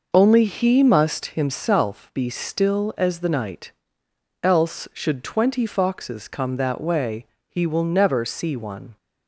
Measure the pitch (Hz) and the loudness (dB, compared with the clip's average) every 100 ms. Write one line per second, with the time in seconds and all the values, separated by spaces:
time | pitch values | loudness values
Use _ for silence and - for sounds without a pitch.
0 | _ 185 202 226 214 - 240 254 269 170 | _ 6 6 6 4 0 2 4 6 4
1 | 156 - - - 143 - - 196 107 101 | 4 -2 -8 -4 -4 -4 0 0 0 -4
2 | - - 123 - - - 196 202 208 - | -10 -6 -4 -6 -10 -2 0 0 -4 -2
3 | 180 170 170 147 107 87 - _ _ _ | -2 -2 -2 -2 -2 -8 -16 _ _ _
4 | _ _ _ _ 185 175 165 - - - | _ _ _ _ 2 2 2 -4 -14 -6
5 | - 135 - - 247 262 226 - 185 185 | -4 -4 -4 0 0 0 -2 0 0 -2
6 | - 110 - - 131 127 131 127 160 165 | -10 -10 -10 -6 -4 -2 -2 -2 -2 -2
7 | 123 110 - _ _ 175 170 160 165 175 | -2 -6 -10 _ _ -4 -2 0 0 2
8 | 196 131 117 - 165 131 107 101 110 107 | 2 0 -2 -6 -4 -4 -6 -10 -12 -20
9 | _ _ | _ _